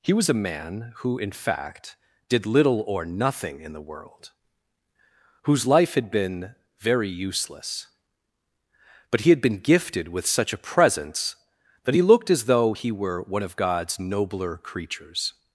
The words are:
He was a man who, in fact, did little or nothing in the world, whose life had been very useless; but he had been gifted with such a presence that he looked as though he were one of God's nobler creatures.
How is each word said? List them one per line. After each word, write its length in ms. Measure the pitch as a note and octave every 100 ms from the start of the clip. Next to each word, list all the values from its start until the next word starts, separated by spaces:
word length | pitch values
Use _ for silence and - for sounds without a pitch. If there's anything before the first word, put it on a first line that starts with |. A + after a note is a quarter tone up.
He 120 | -
was 160 | G#3 F#3
a 140 | A#2+
man 500 | G2 D2+ D#2+ G2+ A#2 A2+
who, 220 | B2+ B2
in 120 | G2+
fact, 640 | - - C#2+ C#2+ - - - _ _ _
did 180 | A#2+
little 360 | G#2 C3 C#3+ A2+ G#2+
or 180 | F#2+
nothing 560 | E2 F2+ C3 - E2+ C#2+
in 120 | D#2
the 80 | D#2
world, 500 | D2+ D2+ - _ - _ _ _ _ _ _ _ _ _ _ _
whose 260 | - C#3+ A#2+
life 260 | D3+ F3 -
had 140 | A2
been 460 | G#2+ F#2+ F#2 F#2 - _ _
very 300 | A2+ B2 G#2
useless; 800 | F2+ F#2+ - - D2 - - - _ _ _ _ _ _ _ _ _ _ - _
but 100 | -
he 100 | C3+
had 120 | D#3
been 160 | B2 G2
gifted 520 | C3+ E3+ - F#2 E2
with 140 | F2+
such 300 | - - A2
a 100 | G2+
presence 680 | - - E3 - D2+ - - - _ _ _ _
that 120 | - D3+
he 120 | F3+
looked 220 | A3+ -
as 140 | D#3+
though 300 | A2 A#2+ A2+
he 200 | G#2 A#2+
were 300 | G2+ G2 F2
one 200 | F#2+ G2+
of 140 | F#2+ -
God's 420 | F#2 F2 E2+ -
nobler 600 | F#2 G2+ G2 F#2+ F2+ D#2
creatures. 760 | - F#2 E2 - D2+ E2 - _ _